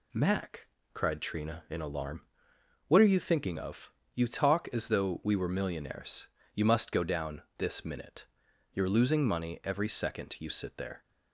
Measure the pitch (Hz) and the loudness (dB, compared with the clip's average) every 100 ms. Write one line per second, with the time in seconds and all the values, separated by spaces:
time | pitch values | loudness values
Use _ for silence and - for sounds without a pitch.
0 | _ 113 160 214 - - - _ _ - | _ 0 2 0 -4 -18 -20 _ _ -2
1 | 82 76 - 80 76 78 - 82 76 71 | -2 -2 -6 -6 -6 -8 -8 -6 -4 -4
2 | 69 76 _ _ _ _ _ _ _ 180 | -4 -6 _ _ _ _ _ _ _ 6
3 | 220 190 - 160 98 80 73 76 - _ | 8 4 2 0 0 -6 -8 -10 -18 _
4 | _ - 123 - 143 170 - 120 - 104 | _ -2 -2 2 4 4 0 -4 2 2
5 | 98 87 104 101 90 92 95 85 71 - | 2 0 2 2 2 0 0 -2 -6 -8
6 | - - - _ _ - 107 113 - 92 | -8 -10 -10 _ _ 0 4 4 2 0
7 | 85 85 80 73 _ - 92 - 82 69 | 0 -2 -4 -8 _ -4 -4 -2 -6 -8
8 | - - - _ _ _ _ - 92 107 | -10 -16 -20 _ _ _ _ -2 2 4
9 | 127 151 131 85 82 85 85 92 104 - | 4 2 2 0 -4 -6 -6 -4 0 0
10 | 78 - 76 - 78 - 67 - 60 - | 0 -4 -12 -10 -6 -6 -6 -8 -10 -10
11 | _ _ _ | _ _ _